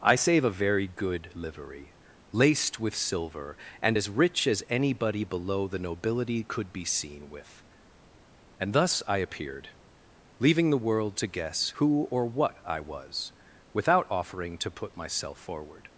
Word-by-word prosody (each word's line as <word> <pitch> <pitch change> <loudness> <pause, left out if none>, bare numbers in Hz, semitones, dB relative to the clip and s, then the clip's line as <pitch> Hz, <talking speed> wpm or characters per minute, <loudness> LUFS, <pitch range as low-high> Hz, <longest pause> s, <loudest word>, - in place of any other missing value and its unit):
I 120 - +8
save 145 +4 +5
a 120 - +4
very 100 0 +1
good 90 -2 -5
livery, 80 -4 -12 0.4
laced 135 +3 +4
with 110 -2 -3
silver, 75 -6 -3 0.2
and 110 -1 +4
as 100 -1 0
rich 170 - +3
as 100 - +2
anybody 120 -5 0
below 95 +1 -3
the 95 0 -5
nobility 110 +7 -2
could 105 -4 -5
be 95 -3 -9
seen 75 -3 -2
with; 75 - -17 1.0
and 100 +2 -2
thus 180 - +4
I 100 - +2
appeared, 70 -6 -7 0.7
leaving 160 +5 +5
the 145 - +5
world 110 -3 -1
to 110 - 0
guess 95 - -1
who 150 0 +3
or 125 -1 -1
what 135 +6 0
I - - -3
was, - - -7 0.4
without - - +4
offering 85 -2 -5
to - - -3
put - - -11
myself - - -4
forward. 75 -1 -12
100 Hz, 155 wpm, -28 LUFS, 90-120 Hz, 1.0 s, I